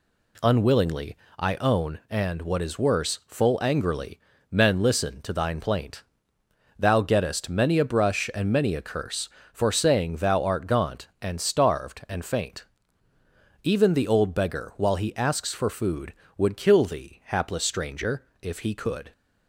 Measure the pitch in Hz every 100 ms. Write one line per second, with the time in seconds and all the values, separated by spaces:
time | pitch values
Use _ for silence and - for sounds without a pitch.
0 | _ _ _ - 117 123 104 131 85 76
1 | 73 - _ - 92 98 135 101 78 78
2 | _ 110 95 85 85 90 82 - 139 92
3 | 78 - _ - 117 123 120 151 92 78
4 | 67 - _ _ _ 95 110 92 113 -
5 | 76 65 - 85 82 80 107 101 71 -
6 | _ _ _ _ _ _ _ - 104 113
7 | 101 104 87 - - 90 131 165 135 117
8 | 104 98 - 104 98 127 135 78 - -
9 | - - - - - - 117 - 160 123
10 | 82 80 98 98 92 90 92 120 80 64
11 | - _ 95 85 - - 135 73 67 -
12 | - 95 - 127 73 - - _ _ _
13 | _ _ _ _ _ _ 156 202 202 147
14 | 104 110 101 87 92 78 - - 98 92
15 | 104 - 127 151 - - 117 - 107 76
16 | 69 - _ - 98 101 196 202 104 76
17 | - - - 95 - 85 - 95 76 69
18 | 104 135 _ _ - - 110 104 113 101
19 | - _ _ _